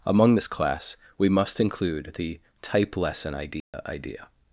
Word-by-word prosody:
Among 110 +5 +7
this 105 - +4
class - - -1 0.2
we 100 0 +4
must 95 +2 +3
include 95 -8 -1
the 80 -1 -6 0.2
"type 100 0 +1
lesson" 80 -2 -1
idea 75 +2 -9
idea. - - -10
95 Hz, 145 wpm, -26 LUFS, 80-100 Hz, 0.2 s, Among